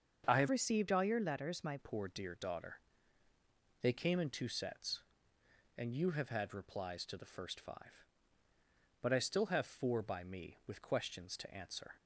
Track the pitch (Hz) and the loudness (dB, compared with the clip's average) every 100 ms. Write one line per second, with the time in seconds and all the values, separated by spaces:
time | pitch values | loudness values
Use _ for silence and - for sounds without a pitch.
0 | _ _ - 127 139 262 - 220 190 190 | _ _ 4 6 6 4 4 2 4 4
1 | 196 233 185 139 143 175 160 143 - 110 | 4 2 0 -2 -4 -4 -6 -6 -4 -4
2 | 95 - 92 87 92 85 87 - _ _ | -4 -4 -6 -4 -4 -2 -6 -14 _ _
3 | _ _ _ _ _ _ _ _ 123 123 | _ _ _ _ _ _ _ _ 0 2
4 | 170 180 151 - 123 - 92 - - - | 0 2 0 -2 -4 -2 -6 -6 -8 -8
5 | - _ _ _ _ - _ - 120 127 | -10 _ _ _ _ -20 _ -6 -4 2
6 | 180 151 131 113 101 101 - 104 92 87 | 2 2 -2 -2 -2 -6 -6 -4 -4 -4
7 | - 95 - - 92 - - - - - | -6 -8 -10 -10 -8 -8 -10 -12 -14 -20
8 | - _ _ _ _ _ _ _ _ _ | -20 _ _ _ _ _ _ _ _ _
9 | 123 127 - 190 214 175 - - 127 117 | 4 4 4 2 4 2 0 -2 2 2
10 | 107 92 90 92 82 - - 110 - 127 | 0 -4 -4 -8 -8 -12 -12 -12 0 0
11 | - - 87 - - 98 90 - - - | 0 -8 -10 -10 -8 -10 -10 -10 -12 -18